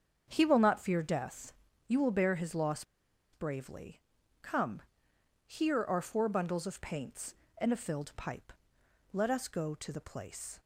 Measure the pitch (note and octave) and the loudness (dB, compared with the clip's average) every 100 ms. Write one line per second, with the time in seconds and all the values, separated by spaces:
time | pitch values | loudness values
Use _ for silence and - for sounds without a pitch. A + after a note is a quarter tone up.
0 | _ _ _ - D#4 C4 G#3+ - - F3 | _ _ _ 2 6 8 8 6 2 0
1 | D#3+ C#3+ B2+ - - - _ _ - B3 | 2 -2 -2 -10 -16 -20 _ _ -2 2
2 | C4+ G3 F#3+ F3+ E3+ E3 D#3 D3+ - _ | 4 4 2 2 -2 0 0 -2 -10 _
3 | _ _ _ _ D#3+ C3+ - - - - | _ _ _ _ -6 -6 -8 -14 -14 -18
4 | _ _ _ _ - D4 D3+ G2 - _ | _ _ _ _ -4 0 0 -4 -16 _
5 | _ _ _ _ _ - D#4 C#4+ - F3+ | _ _ _ _ _ -2 2 2 2 -2
6 | - A3 A3 G3 F3 F3 F3 - - D#3+ | 0 0 2 0 0 -2 -4 -8 -6 -6
7 | B2+ - - - _ - A3+ A#3+ - D3 | -6 -10 -14 -14 _ -2 0 0 -2 -6
8 | C#3+ - - B2+ - - _ _ _ _ | -6 -8 -8 -8 -14 -20 _ _ _ _
9 | _ F#3+ A3+ C4 - F3+ D#3 D3+ - D3+ | _ -2 0 0 -2 -4 -4 -4 -8 -10
10 | - - F#2+ - - - | -8 -10 -10 -12 -12 -14